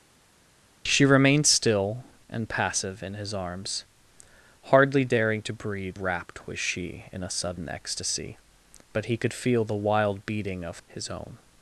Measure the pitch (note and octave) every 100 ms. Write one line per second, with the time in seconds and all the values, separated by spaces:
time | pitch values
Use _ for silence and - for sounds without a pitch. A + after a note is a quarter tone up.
0 | _ _ _ _ _ _ _ _ - -
1 | C#3 C3+ C3+ D3 D3 - - G#2 G2 A#2+
2 | - - - A#2 A2 - G2 - G2 F#2+
3 | F#2 G#2 G2+ G2+ F2 F#2 F#2+ - - _
4 | _ _ - - - _ - C3+ C#3 C#3
5 | B2+ A#2 A2 G#2+ - A2 G#2+ G2 F#2+ F#2+
6 | F#2 F2 - - - - - - F2 -
7 | - G2+ F2+ - F2 F2 D2 - - -
8 | - - D2+ - _ _ _ - - A2
9 | G#2 A#2 A#2+ - B2+ A#2 G#2+ G#2 G#2 G#2+
10 | G#2 G2 - G#2+ G2 F2+ E2+ - _ -
11 | - F#2 - A#2 _ _